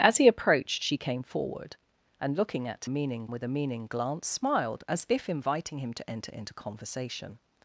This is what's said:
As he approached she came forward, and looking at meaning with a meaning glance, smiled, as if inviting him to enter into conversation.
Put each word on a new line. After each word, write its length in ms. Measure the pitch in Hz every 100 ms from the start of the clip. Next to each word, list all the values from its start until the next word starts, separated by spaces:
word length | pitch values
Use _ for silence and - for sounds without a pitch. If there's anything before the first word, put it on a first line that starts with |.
As 140 | 202 226
he 100 | 262
approached 540 | 220 - 151 - -
she 160 | - 147
came 240 | - 127
forward, 540 | 131 156 135 - - - _ _ _ _
and 160 | 139
looking 320 | 151 208 135 123
at 180 | - 120
meaning 380 | 139 143 117 113
with 120 | 120
a 60 | 123
meaning 380 | 143 143 117 110
glance, 400 | 120 123 151 -
smiled, 560 | - 269 269 120 117 -
as 200 | 170 -
if 220 | - -
inviting 480 | 160 135 151 - 143
him 160 | 127
to 140 | - -
enter 220 | 113 -
into 200 | - 104
conversation. 880 | - 107 104 107 135 127 - - - _ _